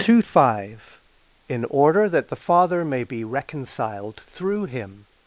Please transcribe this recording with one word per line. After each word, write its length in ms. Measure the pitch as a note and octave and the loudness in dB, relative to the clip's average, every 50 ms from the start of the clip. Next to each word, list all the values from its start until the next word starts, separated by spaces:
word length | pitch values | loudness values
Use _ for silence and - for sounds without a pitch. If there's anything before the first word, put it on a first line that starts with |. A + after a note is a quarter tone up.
Two 220 | G#3 - A#3 A#3 | 4 4 4 4
five, 800 | - - - E3+ C#3 B2 A2 G#2 G2 G#2 A2+ A2+ - - - _ _ _ _ _ _ _ _ _ _ - | 4 4 4 4 4 4 2 -2 -8 -14 -16 -20 -20 -20 -20 _ _ _ _ _ _ _ _ _ _ -6
in 160 | C3 A#2 A#2 | -4 -4 -4
order 460 | - - C#3 C#3+ D3+ D#3+ G3+ G#3+ G3+ | -2 2 4 4 4 4 4 0 2
that 180 | E3+ D3 B2 - | 0 -2 -2 -2
the 80 | - | -10
Father 480 | - - - F3 F3 F#3 F3 F3+ F3 E3+ | -10 -2 2 4 4 4 2 0 -4 -2
may 220 | D3+ C3+ B2+ A#2+ | -2 -4 -4 -4
be 180 | - B2+ A2+ A2+ | -6 -6 -8 -6
reconciled 1000 | A2 B2 C#3 C3+ - - D3 C3 - - - B2 A2 G#2 G2+ G2+ G#2+ G#2+ - - | -6 -6 -6 -6 -6 -10 -10 -10 -10 -6 -6 -6 -6 -6 -8 -10 -10 -12 -14 -20
through 380 | _ - - F3+ F#3+ G3+ G#3 G3+ | _ -14 -6 -4 -4 -4 -4 -6
Him. 400 | C#3+ B2 B2+ G#2 G2 G2 G#2 G#2 _ _ _ _ | -6 -8 -8 -10 -10 -14 -20 -20 _ _ _ _